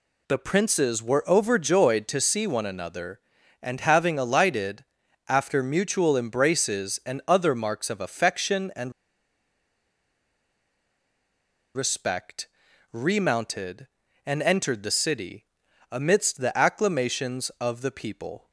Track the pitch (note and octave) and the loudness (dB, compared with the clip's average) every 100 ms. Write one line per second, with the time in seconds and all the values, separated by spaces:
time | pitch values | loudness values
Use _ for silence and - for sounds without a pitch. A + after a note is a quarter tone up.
0 | _ _ _ C3+ - G3 G#3+ - C3 A2+ | _ _ _ -4 2 2 2 2 2 0
1 | A2+ C#3+ - F#3+ G#3+ A#3+ C#3+ F#3 D3 A2 | 0 0 4 4 4 0 4 4 6 4
2 | G#2+ C#3+ - G#3 A3 A#2+ G#2 F#2 E2+ F2 | 0 -2 0 0 -2 -2 -4 -6 -8 -8
3 | F2 G2+ _ _ _ _ B2 B2+ D#3+ D#3+ | -10 -12 _ _ _ _ -8 -2 4 4
4 | E3+ D3 B2 C3+ F#3+ A#2+ G2 G#2 _ _ | 4 -2 2 2 2 0 -6 -8 _ _
5 | _ _ - C3+ - C#3+ C3 D#3+ G3+ - | _ _ 0 0 2 -2 0 -2 -2 0
6 | E3 C3+ A#2 A#2+ C#3+ E3+ - G2 G2 - | 2 2 0 2 2 2 -2 -4 -4 -8
7 | - C3 - F#3 E3+ A#2+ G#2+ G#2+ - G#2 | -8 -8 2 4 4 0 -4 -6 -8 -8
8 | F#2+ - F3 - - G3 F#3+ - B2+ - | -8 0 0 2 -2 -2 -4 -8 -10 -12
9 | _ _ _ _ _ _ _ _ _ _ | _ _ _ _ _ _ _ _ _ _
10 | _ _ _ _ _ _ _ _ _ _ | _ _ _ _ _ _ _ _ _ _
11 | _ _ _ _ _ _ _ B2+ C3+ - | _ _ _ _ _ _ _ -6 -4 -2
12 | - F#2 - - - _ _ _ _ A2+ | -2 -4 -8 -16 -16 _ _ _ _ -4
13 | C#3+ G#3 F3 A#2 A2 A2 F#2 F#2+ C3+ _ | 0 2 2 0 -2 -8 -8 -12 -20 _
14 | _ _ - C#3+ D3+ F#3+ - A2+ G2+ - | _ _ -6 -2 2 0 0 -4 -2 -2
15 | E3 C3 F2+ F#2 _ _ _ _ _ B2 | -2 -4 -8 -14 _ _ _ _ _ -4
16 | D3 G3+ - - B2 A#2+ D#3+ - G#3+ D3+ | 2 2 2 -2 -2 2 2 2 0 0
17 | B2 - B2+ B2+ - - A#2+ A#2+ C3 - | -2 -2 -6 -6 -8 -4 -6 -4 -6 -6
18 | A2+ - E2+ E2+ _ | -10 -8 -12 -12 _